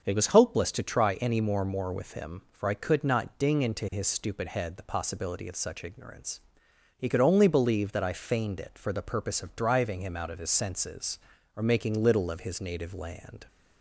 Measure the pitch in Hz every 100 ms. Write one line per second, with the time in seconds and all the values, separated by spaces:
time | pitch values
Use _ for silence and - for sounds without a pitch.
0 | - 101 - 208 240 - 165 - - -
1 | 104 95 120 113 107 101 98 98 92 95
2 | - - 78 87 _ _ 101 104 - 151
3 | 139 123 - _ 139 151 123 107 101 104
4 | 92 - 110 - 90 104 85 90 - 98
5 | - - 90 92 92 - - 82 90 104
6 | 113 95 - - _ _ _ _ _ _
7 | 127 123 135 196 202 147 123 107 104 104
8 | 92 92 - 117 110 95 - - 107 95
9 | - 113 104 - 90 - 113 127 113 92
10 | 92 85 85 87 85 - 101 90 - -
11 | - - - - _ - 113 120 113 107
12 | 113 110 85 82 92 90 92 87 85 92
13 | 85 85 - - - _ _ _